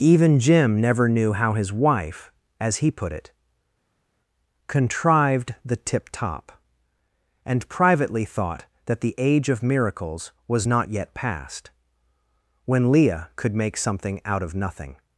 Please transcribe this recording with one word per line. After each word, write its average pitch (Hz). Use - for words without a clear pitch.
Even 160
Jim 123
never 120
knew 113
how 110
his 101
wife, 107
as 110
he 156
put 92
it, 76
"contrived 135
the 123
tip -
top"; -
and 127
privately 143
thought 87
that 117
the 117
age 139
of 120
miracles 101
was 117
not 120
yet 101
past, 82
when 127
Leah 110
could 107
make 110
something 98
out 98
of 82
nothing. 87